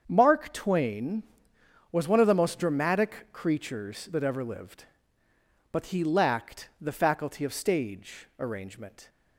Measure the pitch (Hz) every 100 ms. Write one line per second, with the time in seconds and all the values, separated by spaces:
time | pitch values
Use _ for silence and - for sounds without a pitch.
0 | - 175 262 302 - - - 180 123 104
1 | 127 220 - _ _ _ _ _ _ 170
2 | 156 226 214 190 170 - 175 143 156 190
3 | 208 - - - 170 151 - 117 101 107
4 | - 165 139 131 120 98 92 - - _
5 | _ _ _ _ _ _ _ 165 - 185
6 | 160 180 160 117 - - - _ 147 -
7 | 160 156 147 - 143 - - 175 110 95
8 | - - - - 127 101 95 117 101 -
9 | - _ _